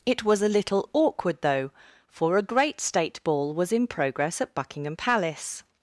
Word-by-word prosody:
It 250 -1 0
was 210 -1 +4
a 210 - +4
little 200 -1 +1
awkward, 280 - +1
though, 135 -3 +1 0.4
for 165 +4 0
a 205 - +4
great 265 +8 +1
State 175 -5 -1
ball 150 -2 0
was 180 +5 -1
in 240 +1 +2
progress 145 - -2
at 260 - -4
Buckingham 145 +2 -6
Palace. 175 - -1
180 Hz, 175 wpm, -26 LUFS, 150-225 Hz, 0.4 s, was